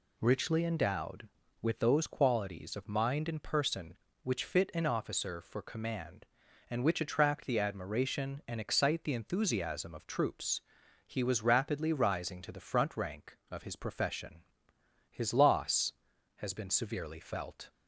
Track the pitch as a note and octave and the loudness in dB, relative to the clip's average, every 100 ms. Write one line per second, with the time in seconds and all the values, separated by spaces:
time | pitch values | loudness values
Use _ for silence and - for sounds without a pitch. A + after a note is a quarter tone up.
0 | _ _ A2+ C3 - D#3+ E3+ E3 G#2 F#2 | _ _ 4 4 4 2 2 2 2 0
1 | E2 G2+ - _ _ _ A2+ - A2+ D3 | -4 -8 -14 _ _ _ -2 2 4 4
2 | D#3+ - C3+ A#2+ G2 F2 - G#2 - G#2+ | 0 2 4 4 -2 -8 -10 -10 -2 0
3 | A#2 D3 D#3 D#3+ - D3+ C#3 - E2 F2+ | 2 0 -2 -6 -2 0 0 -4 -8 -16
4 | _ _ B2+ B2+ - F3+ F#3+ E3+ E3 A2+ | _ _ -2 -2 2 2 2 0 0 0
5 | - G2+ F#2+ E2+ - G#2+ - A2+ A2+ G#2+ | -2 -6 -4 -8 -8 -10 -8 -6 -4 -4
6 | D#2+ F2 - _ _ - _ B2 C3+ - | -8 -14 -20 _ _ -20 _ 0 0 0
7 | D3 - D3 D3 - A2+ G#2 G2 F#2 A2 | -2 2 2 2 -2 0 0 -4 -4 -2
8 | C3 - C3+ C#3 - A2+ G#2 - C#3+ E3 | 0 -2 -4 -6 -6 -6 -2 2 2 2
9 | - A#2+ - F#3+ A3 G#2+ E2 D2+ F2 E2 | -2 -4 -2 -2 0 0 -2 -4 -6 -10
10 | - - C#3+ - - - _ _ _ _ | -8 -2 -2 -2 -6 -6 _ _ _ _
11 | _ C3 B2 A#2 A2 B2 C#3 D3 D#3 D3 | _ -2 0 2 4 4 4 -2 0 2
12 | A2 F#2 F2+ F2+ - F2+ - B2 D3+ - | 2 2 -4 -8 -10 -10 0 2 2 0
13 | E2+ D2+ - - _ E2+ G#2+ - A2 - | -4 -4 -16 -20 _ -8 -8 -6 -8 -2
14 | F#2 - - E2 _ _ _ _ _ _ | -2 -2 -10 -16 _ _ _ _ _ _
15 | _ - A2+ A#2+ C#3+ F2 - - - _ | _ -6 0 6 6 6 0 -2 -2 _
16 | _ _ _ _ G#2 F#2+ F#2 - A2 G#2+ | _ _ _ _ -6 -6 -2 -2 -2 -4
17 | D#2+ D#2+ - F#2+ D2 - - _ | -6 -10 -8 -8 -8 -12 -20 _